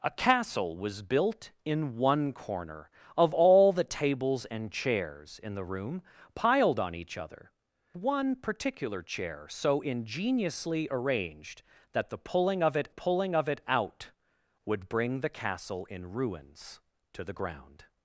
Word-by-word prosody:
A -, -, +2 dB
castle 235 Hz, -, +2 dB
was 105 Hz, +2 st, -6 dB
built 200 Hz, -, 0 dB
in 150 Hz, -4 st, -2 dB
one 140 Hz, +3 st, +3 dB
corner 85 Hz, -10 st, -9 dB, 0.3 s
of 170 Hz, -1 st, +5 dB
all 185 Hz, +3 st, +10 dB
the 180 Hz, -2 st, +1 dB
tables 135 Hz, -4 st, -1 dB
and 110 Hz, -2 st, -8 dB
chairs 75 Hz, -1 st, -3 dB
in 105 Hz, -2 st, -8 dB
the 100 Hz, -1 st, -6 dB
room 95 Hz, -, -6 dB, 0.3 s
piled 235 Hz, -, +5 dB
on 90 Hz, -5 st, -2 dB
each 85 Hz, 0 st, -9 dB
other, -, -, -13 dB, 0.4 s
one 270 Hz, +6 st, 0 dB
particular 255 Hz, +2 st, -4 dB
chair -, -, -7 dB
so 145 Hz, -1 st, +1 dB
ingeniously 160 Hz, -, -2 dB
arranged 105 Hz, -, -3 dB, 0.3 s
that -, -, -1 dB
the -, -, -8 dB
pulling 180 Hz, 0 st, +1 dB
of 155 Hz, -1 st, +4 dB
it 145 Hz, -, 0 dB
pulling 180 Hz, 0 st, -1 dB
of 155 Hz, -1 st, +3 dB
it 145 Hz, -1 st, -1 dB
out -, -, -1 dB, 0.5 s
would 100 Hz, -3 st, -3 dB
bring 120 Hz, +3 st, -1 dB
the 155 Hz, -, 0 dB
castle 90 Hz, -, -6 dB
in 90 Hz, -2 st, -12 dB
ruins 85 Hz, -, -7 dB, 0.3 s
to -, -, -9 dB
the -, -, -9 dB
ground. 75 Hz, -7 st, -9 dB
135 Hz, 145 wpm, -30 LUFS, -, 0.5 s, all